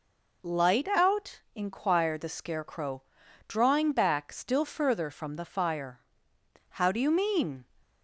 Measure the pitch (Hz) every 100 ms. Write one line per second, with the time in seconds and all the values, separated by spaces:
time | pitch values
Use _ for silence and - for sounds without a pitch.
0 | _ _ _ _ 175 175 175 214 294 392
1 | 370 415 - - _ - 202 - - 175
2 | 165 156 160 - - 160 156 - 143 135
3 | _ _ - - - 214 247 294 311 262
4 | 190 147 - - - 262 302 - 294 202
5 | 156 - 147 151 175 - 175 156 135 127
6 | _ _ _ _ _ _ _ - 185 202
7 | 277 330 415 403 180 131 123 _ _ _